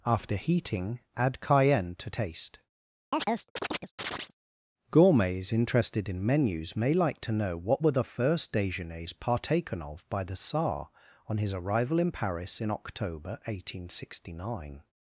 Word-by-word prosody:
After 115 -3 +1
heating, 115 - -1 0.2
add 125 +2 +1
cayenne 135 -10 +5
to - - -7
taste. 100 -9 -5 2.3
Gourmets 95 - +6
interested 115 -2 +2
in 95 0 -5
menus 110 - +1
may 125 +8 +2
like 170 -6 +2
to 115 - -3
know 100 -6 -1
what 135 - 0
were 155 -2 +5
the 130 -2 +2
first 140 +8 +2
déjeuners 90 -4 -3
partaken 120 - -1
of 75 +2 -12
by 100 -2 -3
the 95 - -8
Tsar 95 - 0 0.4
on 110 - -1
his 105 -2 -1
arrival 115 - 0
in 175 0 +2
Paris 90 - -3
in 110 -2 -2
October 95 -2 -6
eighteen 95 -4 -6
sixty 85 - -2
nine. 85 -8 -8
105 Hz, 135 wpm, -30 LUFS, 90-125 Hz, 2.3 s, Gourmets